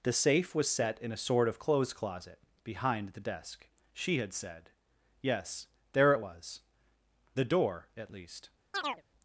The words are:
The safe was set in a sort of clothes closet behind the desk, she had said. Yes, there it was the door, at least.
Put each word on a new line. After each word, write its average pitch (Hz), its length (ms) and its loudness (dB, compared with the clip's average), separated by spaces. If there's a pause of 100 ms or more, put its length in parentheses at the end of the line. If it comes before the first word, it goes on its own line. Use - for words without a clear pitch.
The 123 100 2
safe 156 420 2
was 151 120 2
set 113 320 0
in 117 120 -6
a 110 60 -6
sort 120 300 2
of 107 120 -2
clothes 139 340 2
closet 90 460 -8 (240)
behind 110 500 -2
the - 60 -14
desk, 104 500 -10 (240)
she 180 240 -2
had 110 160 -4
said. 82 380 -10 (500)
Yes, 120 460 -2 (260)
there 139 200 8
it 113 100 4
was 87 420 -12 (720)
the 131 120 0
door, 113 500 2
at 110 160 -12
least. 92 400 -16 (760)